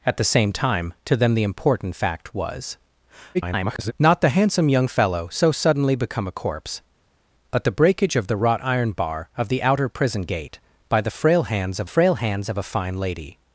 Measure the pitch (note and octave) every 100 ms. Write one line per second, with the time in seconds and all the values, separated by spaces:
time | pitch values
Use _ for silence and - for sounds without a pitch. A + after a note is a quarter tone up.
0 | - - A2 B2+ G#2 - C3+ G2 E2+ -
1 | - B2 A#2+ A2+ G#2 F#2 D3+ A#2+ G2 -
2 | F#2+ E2 - G2+ E2 C3 - - _ _
3 | _ - - C#4 F2 G2 G2 - A2 -
4 | D#3 E3+ D3 D3+ G#3 - D3+ C3 B2+ -
5 | G2+ F2 E2+ - E3 D3 E3 C#3+ C#3 C3
6 | A#2+ - F#2+ - G2+ D2+ - - _ _
7 | _ _ _ _ _ B2 - G2+ E3 F#3+
8 | F#3+ B2 F#2 G#2 A#2 A#2 C3 B2+ A#2 F#2
9 | E2 D#2 D#2+ - A2 B2+ B2 C3+ C3 -
10 | C3 - - E2+ D2+ - _ _ _ A2
11 | G#2 - D#3 F3 B2 G#2+ F#2 F#2+ F#2 -
12 | F3+ C#3 A2+ G2 G2 G2 - G#2 F#2 F#2
13 | F#2+ E2+ F2 - _